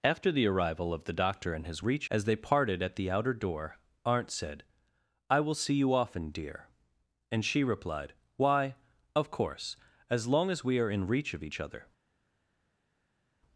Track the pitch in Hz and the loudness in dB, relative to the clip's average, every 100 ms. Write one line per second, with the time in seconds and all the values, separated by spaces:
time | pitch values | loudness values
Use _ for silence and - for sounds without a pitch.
0 | 135 165 196 147 107 95 85 80 87 82 | 2 2 0 4 4 4 2 0 -2 -2
1 | - 82 92 98 90 80 82 80 101 147 | -4 0 0 0 -4 -4 -6 -4 -2 -2
2 | - 110 101 110 - 143 123 90 90 - | -2 0 0 -2 2 2 2 0 -2 -2
3 | 92 95 120 113 101 78 78 - _ _ | -2 0 0 -2 -4 -4 -8 -12 _ _
4 | 120 120 - - 78 73 - _ _ _ | 0 0 -2 -8 -8 -10 -16 _ _ _
5 | _ _ _ 143 151 151 - 143 135 127 | _ _ _ 2 2 -2 0 4 4 4
6 | 117 87 80 80 73 - - _ _ _ | 2 -2 -6 -6 -8 -12 -18 _ _ _
7 | _ _ _ 113 107 147 135 101 90 76 | _ _ _ -2 0 0 2 0 -2 -6
8 | 71 - _ - 139 143 135 131 _ _ | -6 -16 _ 0 2 2 0 -8 _ _
9 | _ 151 143 - 90 - - - _ _ | _ -2 -2 -2 -2 -2 -12 -12 _ _
10 | _ 123 117 143 190 170 127 127 113 101 | _ -2 2 2 2 -2 0 2 2 0
11 | 95 131 147 78 78 - 73 57 - _ | 2 0 -2 -8 -8 -8 -8 -10 -16 _
12 | _ _ _ _ _ _ _ _ _ _ | _ _ _ _ _ _ _ _ _ _
13 | _ _ _ _ _ | _ _ _ _ _